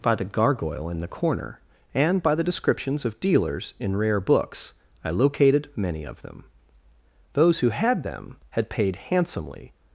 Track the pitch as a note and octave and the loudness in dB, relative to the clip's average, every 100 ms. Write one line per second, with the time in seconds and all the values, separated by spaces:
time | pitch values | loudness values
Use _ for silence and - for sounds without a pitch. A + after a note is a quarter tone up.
0 | B2 A2+ G#2+ - A#2 B2+ D#2+ C#2 E2 E2+ | 2 0 0 2 2 2 -4 -4 -4 -4
1 | E2+ - E3+ G2+ A1+ - _ _ _ B2 | -6 -2 -2 -2 -6 -12 _ _ _ 0
2 | D#3 F#3+ D#3+ D3+ E3+ - - - - C#3+ | 2 2 2 0 0 0 0 0 -2 -2
3 | B2 - G3 D3 D#2+ D2+ - - G#2 G2 | -4 -2 2 2 2 -4 -8 -6 -2 0
4 | A2 G#2 G2 C3+ - - - _ _ _ | 2 0 4 2 2 -10 -14 _ _ _
5 | D#2+ F2 C#3+ C#3 C#3 C#3+ D3 - F#2+ D#2 | -4 2 2 4 4 4 -2 -4 -4 -4
6 | C#2+ - - - - _ _ _ _ _ | -8 -12 -14 -16 -20 _ _ _ _ _
7 | _ _ _ - E3+ E3 A#2+ G#2+ A3+ A#3 | _ _ _ 2 2 4 0 2 0 0
8 | G#2 A1 G1+ - - - A2 - G2 F#2 | -2 -8 -12 -18 -6 -4 -2 0 0 -2
9 | - F3+ E3+ - C#2+ G1+ - _ _ | -2 0 0 -4 -8 -12 -16 _ _